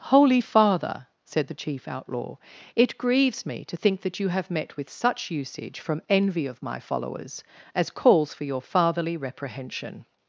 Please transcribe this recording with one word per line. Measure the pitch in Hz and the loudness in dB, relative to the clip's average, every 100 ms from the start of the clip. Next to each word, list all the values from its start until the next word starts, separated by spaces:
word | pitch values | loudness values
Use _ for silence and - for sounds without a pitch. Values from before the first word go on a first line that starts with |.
"Holy | - 277 285 254 | 6 6 8 4
Father," | - 220 214 180 - - 131 _ | 4 4 6 4 -2 -8 -14 _
said | _ 160 147 | _ -2 -2
the | |
chief | 156 - 135 - | -6 -6 -8 -8
Outlaw, | 131 - 123 - 139 - - - | -10 -6 -8 -8 -12 -20 -20 -6
"it | - 247 - | 2 2 2
grieves | 247 262 269 - - | 0 2 2 0 -8
me | 120 - | -8 -10
to | 170 | 0
think | 202 190 | 0 0
that | 185 - | -6 -4
you | 196 | -2
have | 185 180 | -2 -2
met | 170 156 - | -4 -4 -8
with | 139 | -10
such | - 247 - - | -2 -2 -2 -6
usage | 156 131 - 113 - | -6 -6 -10 -12 -10
from | - 156 - | -6 -6 0
envy | 196 196 170 135 | 2 2 0 -4
of | 120 | -6
my | 131 123 | -8 -8
followers, | - 127 123 - - - _ - - 180 | -4 -4 -4 -8 -12 -16 _ -20 -8 -4
as | 170 | -4
calls | - 262 175 151 | 2 4 6 2
for | - 147 | -6 -6
your | 131 | -6
fatherly | - 185 170 165 165 165 | -2 2 2 0 -4 -4
reprehension." | 135 - 135 107 127 - 123 113 113 _ | -8 -8 -10 -8 -10 -10 -10 -12 -18 _